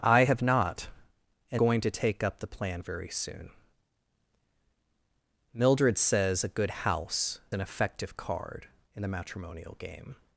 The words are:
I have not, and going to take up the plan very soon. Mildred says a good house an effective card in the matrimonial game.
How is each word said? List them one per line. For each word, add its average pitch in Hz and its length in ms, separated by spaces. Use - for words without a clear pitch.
I 117 240
have 127 180
not, 123 460
and 117 100
going 117 240
to 107 100
take - 320
up 101 180
the 107 60
plan 90 360
very 87 260
soon. - 420
Mildred 127 440
says 95 460
a 95 40
good 98 220
house - 720
an 98 80
effective - 560
card - 500
in 107 60
the 101 60
matrimonial 87 720
game. 82 380